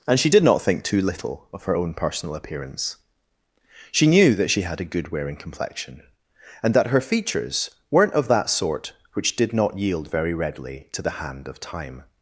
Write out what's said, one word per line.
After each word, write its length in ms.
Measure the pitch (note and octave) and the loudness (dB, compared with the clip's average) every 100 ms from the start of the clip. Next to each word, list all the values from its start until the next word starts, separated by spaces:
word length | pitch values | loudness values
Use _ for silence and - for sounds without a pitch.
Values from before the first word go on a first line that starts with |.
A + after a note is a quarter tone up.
| - | 2
And 120 | C3 | 2
she 100 | D#3 | 6
did 160 | G3+ | 6
not 180 | D3+ F2 | 6 4
think 220 | - F2 | 2 0
too 180 | - G2+ | 0 0
little 460 | F#2 E2+ - C#2+ _ | 0 -2 -8 -10 _
of 120 | - | -10
her 120 | - | -2
own 200 | F2 F2 | -2 -2
personal 420 | D#2+ D#2+ - E2+ | -4 -4 -4 -8
appearance. 640 | D2+ - D2+ C2+ C#2 - - _ _ _ _ _ _ _ - - | -10 -8 -10 -10 -8 -10 -10 _ _ _ _ _ _ _ -20 -6
She 160 | - D#3 | 2 6
knew 280 | F3+ F3 | 8 6
that 140 | F#2+ - | 4 2
she 120 | G#2 | 0
had 180 | F2 D#2+ | -2 -6
a 60 | |
good 240 | F2 F2 E2+ | -4 -4 -4
wearing 260 | D#2+ C#2+ | -6 -6
complexion, 680 | D2 D#2+ C#2 - - - C2 _ _ _ _ - - | -8 -14 -8 -8 -8 -14 -16 _ _ _ _ -20 -2
and 120 | A2+ | 2
that 140 | A#2+ A#2 | 4 4
her 140 | C3 | 0
features 680 | - A3+ - - B1 - - _ _ | 2 -2 -2 -4 -4 -6 -6 _ _
weren't 240 | D#3 G3+ | 4 4
of 140 | D#3 B2+ | 2 2
that 220 | A#2 - | 2 2
sort 440 | - E2+ D2 - _ _ | -2 -2 -4 -8 _ _
which 220 | - F#2 | -4 -4
did 180 | - A2+ | 0 0
not 240 | A2+ G#2 F#2+ | 2 0 0
yield 340 | G2+ E2+ C#2+ | -2 -2 -2
very 220 | E2 E2 | -2 -2
readily 540 | E2 D#2+ C#2 C2 C2+ - | -2 -4 -6 -12 -14 -10
to 100 | - | -6
the 80 | D2+ | -6
hand 380 | - D2+ C2+ C2 | -6 -10 -10 -14
of 120 | - | -14
time. 440 | - E2+ C#2 B1+ - _ | -12 -10 -10 -14 -20 _